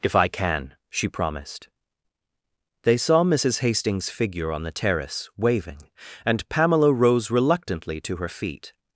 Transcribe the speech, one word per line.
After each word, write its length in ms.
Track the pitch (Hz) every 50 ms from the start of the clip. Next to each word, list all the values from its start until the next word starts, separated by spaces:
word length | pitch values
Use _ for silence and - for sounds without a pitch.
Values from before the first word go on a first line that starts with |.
"If 140 | - 101 -
I 120 | 98 90
can," 460 | 92 - - 95 87 80 73 67 67 - _ _ _
she 180 | - - -
promised. 600 | 95 - - 87 80 76 71 71 - - - - _ _ _ _ _ _ _ _ _ _ _ _ _ _ _ _ _ _ _ _ _ _ _ _
They 140 | 117 117
saw 260 | 120 - - 160 160 175
Missus 360 | 180 160 135 - 131 117 -
Hastings' 500 | 131 120 113 - - 110 101 95 - -
figure 420 | - - 117 104 87 85 80 80
on 120 | 78 76 80
the 80 | 82
terrace, 580 | 78 - - 104 90 78 71 - - - - - _
waving, 520 | - 107 120 123 107 - 76 71 71 - _ _ _ - - - - -
and 220 | 117 113 107 - _
Pamela 420 | - 160 160 170 165 160 151 147
rose 380 | 139 117 120 120 123 120 110 -
reluctantly 720 | 113 123 127 143 170 175 _ - 92 80 - - 80 80
to 140 | - - 92
her 140 | 82 90 85
feet. 440 | - - - 87 73 - - - _ _ _ _ _